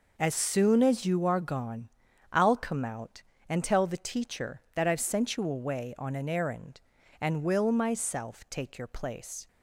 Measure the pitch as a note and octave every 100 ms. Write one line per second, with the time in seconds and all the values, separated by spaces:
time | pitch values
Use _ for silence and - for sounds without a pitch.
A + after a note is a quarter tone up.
0 | _ - D#3+ - - G3 G3+ A3+ C4 A#3
1 | F#3 F3+ F3 F#3 E3 C3+ A#2 A2+ A#2 _
2 | _ _ _ E3 F#3+ A#3+ - D3 A#2+ A2+
3 | A2+ - _ _ - E3 E3+ G3 F#3+ D#3
4 | - A#3+ A#3+ - A#2+ - _ - E3 E3
5 | - G3+ A#3+ - F3 C3+ C3 C3 B2 -
6 | C3+ C#3 C#3+ E3+ D#3+ A#2 - - _ _
7 | _ _ D#3 D#3 D#3 G3 G#3+ A#3 A3+ A#3
8 | - C3+ A2+ - - - B2+ - A#2+ -
9 | C3+ A2 - - - _